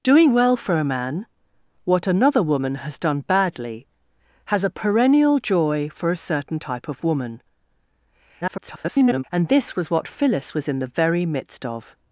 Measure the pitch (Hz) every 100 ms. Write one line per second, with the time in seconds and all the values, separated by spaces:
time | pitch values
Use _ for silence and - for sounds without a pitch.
0 | - 294 320 240 247 247 - 165 147 127
1 | 127 160 226 _ _ _ _ _ - 180
2 | 190 185 269 285 160 139 135 135 135 -
3 | 165 143 - 190 185 - 120 113 _ _
4 | _ _ _ _ - 202 185 - 208 214
5 | 262 294 294 294 - 185 156 151 147 -
6 | 170 175 - 151 - 156 - 123 - 135
7 | 165 147 123 117 _ _ _ _ _ _
8 | _ _ _ _ 180 - - - - 277
9 | 247 240 131 175 165 277 - - 165 165
10 | - - 285 165 - 156 143 135 131 -
11 | 165 175 175 147 - - 123 117 - _
12 | _